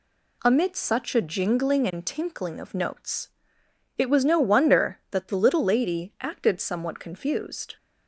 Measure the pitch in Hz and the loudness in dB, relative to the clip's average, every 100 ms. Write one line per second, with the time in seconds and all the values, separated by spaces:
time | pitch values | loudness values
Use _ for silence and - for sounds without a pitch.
0 | _ _ _ _ 247 262 370 - - 240 | _ _ _ _ 2 4 2 -4 -4 -4
1 | - 240 160 196 185 247 269 285 233 175 | 0 -2 -2 -2 0 0 2 2 0 -4
2 | 170 - 349 - 175 165 165 185 175 - | -8 -6 -6 -6 -8 -8 -8 -4 -4 -6
3 | - - - _ _ _ _ _ _ - | -10 -10 -10 _ _ _ _ _ _ -2
4 | 254 277 262 330 214 214 302 170 139 - | 2 4 4 2 4 4 6 4 2 -6
5 | _ 190 - 190 220 330 196 226 214 170 | _ -6 -4 2 4 4 2 0 0 -4
6 | 180 _ 285 349 233 180 - 175 170 - | -6 _ -10 0 0 0 -6 -6 -6 -8
7 | 170 - 277 294 - - - - _ _ | -12 -6 -4 -4 -6 -12 -14 -16 _ _